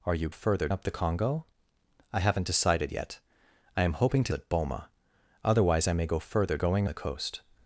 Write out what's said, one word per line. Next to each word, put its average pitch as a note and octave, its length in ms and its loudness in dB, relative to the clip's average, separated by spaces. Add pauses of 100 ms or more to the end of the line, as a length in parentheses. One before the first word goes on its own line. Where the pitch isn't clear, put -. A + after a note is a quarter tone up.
"Are F2 100 2
you D#2+ 140 -2
further F#2 400 0
up F#2 140 -2
the F#2+ 80 -2
Congo?" G#2+ 540 -2 (680)
"I - 80 -2
haven't F#2 260 2
decided E2+ 460 0
yet. - 280 -8 (560)
I F2+ 80 2
am D#2+ 100 2
hoping B2+ 300 2
to - 100 -2
at - 160 -6
Boma. D2+ 400 -2 (560)
Otherwise F#2 420 4
I F2+ 60 0
may E2 140 0
go D#2+ 120 0
further D#2 380 0
going F2+ 340 0
the D#2 80 -4
coast." - 480 -8 (240)